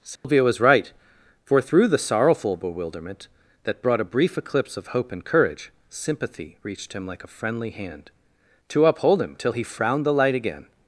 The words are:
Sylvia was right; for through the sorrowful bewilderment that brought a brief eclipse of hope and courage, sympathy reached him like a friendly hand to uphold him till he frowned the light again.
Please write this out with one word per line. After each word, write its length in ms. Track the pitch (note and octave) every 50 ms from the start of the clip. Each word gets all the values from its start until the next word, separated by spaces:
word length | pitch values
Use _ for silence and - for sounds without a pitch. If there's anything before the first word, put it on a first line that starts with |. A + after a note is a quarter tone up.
| _
Sylvia 400 | - - _ - C3 D3 C3+ B2+
was 180 | B2 A2 -
right; 300 | A2+ C3 C#3+ A2+ - - _ _ _ _ _ _ _ _ _ _ _
for 180 | - C#3 C3+
through 300 | B2 - D3 F3 A#3 A#3
the 100 | D#3 -
sorrowful 560 | - - A2+ G#2+ B2+ D#3+ D#3 - - G#2+ F#2
bewilderment 720 | E2 F2+ F2+ E2+ F2 F2 E2 E2 E2+ D#2+ F2+ G2 _ - _ _ _ _ _ _ _ _
that 180 | A2 G2+ _
brought 160 | - B2+ A#2+ A2
a 60 | G#2+
brief 320 | F2 - B2 E3+ F#3 -
eclipse 400 | D#3 - - - C#3+ B2 - -
of 120 | G2+ F#2 -
hope 220 | - B2+ B2 -
and 140 | - F#2 -
courage, 480 | - - E3 C3+ E2+ D2 - - - _ _ _ _
sympathy 680 | - - - - D3+ - C3 A2+ - - E2 D#2 - _
reached 300 | _ G#2+ G2 - - -
him 120 | - G2+ F#2+
like 200 | F#2 F2+ - -
a 80 | -
friendly 380 | - - - A2 A#2 A#2 A#2 A2
hand 400 | - - G2+ F2+ D2+ C#2+ - - _ _ _ _ _ _ _ _ _ _ _ _
to 160 | - D3 D#3
uphold 360 | D#3+ D#3 - - D3 G3 F#3
him 140 | A2+ D#2 C#2+
till 180 | - - B2
he 100 | A2+ A#2+ A2+
frowned 420 | - - - A2+ A2+ C3 D3+ D3
the 60 | D3
light 220 | D3 C#3 C3 C3+ C3
again. 320 | B2+ A2 G2+ D#2 C#2 - _ _ _ _